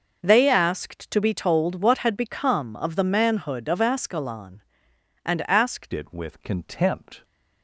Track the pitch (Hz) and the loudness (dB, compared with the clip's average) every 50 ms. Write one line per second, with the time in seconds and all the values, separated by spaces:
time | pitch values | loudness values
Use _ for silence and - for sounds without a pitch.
0 | _ _ _ _ - 175 214 240 269 285 254 190 170 170 185 - - - - _ | _ _ _ _ 4 6 6 6 8 6 4 4 2 2 0 -4 -8 -14 -14 _
1 | - _ - 214 190 180 175 - - - 165 160 156 175 180 175 185 220 254 - | -14 _ -2 0 2 2 -2 0 0 2 2 4 2 0 -2 2 2 2 2 2
2 | - 240 208 196 240 - - - - 269 220 156 131 113 107 - - - 160 180 | 0 -2 -2 -2 -6 -8 -6 -2 0 0 0 0 -2 -6 -8 -6 -6 -4 -2 0
3 | 185 185 190 214 226 226 220 202 - 151 135 123 113 139 170 185 220 233 262 254 | 0 2 2 2 2 2 0 -2 -2 -4 -6 -4 -2 -4 0 0 0 0 0 -4
4 | - - - 165 139 127 113 110 98 92 90 110 _ _ _ _ _ _ _ _ | -6 -6 -6 -6 -4 -6 -8 -8 -10 -14 -16 -20 _ _ _ _ _ _ _ _
5 | _ _ _ _ _ - 175 160 - - 185 208 240 247 - - - _ - 78 | _ _ _ _ _ -4 -4 -2 0 2 2 2 2 2 -4 -12 -8 _ -6 -6
6 | 76 - - 85 82 78 - - _ - 101 90 85 - - - 170 190 147 - | -6 -6 -8 -6 -6 -6 -8 -12 _ -4 -4 -4 -4 -8 -2 0 0 0 0 -2
7 | - - - - _ _ _ _ _ _ _ _ | -8 -20 -20 -20 _ _ _ _ _ _ _ _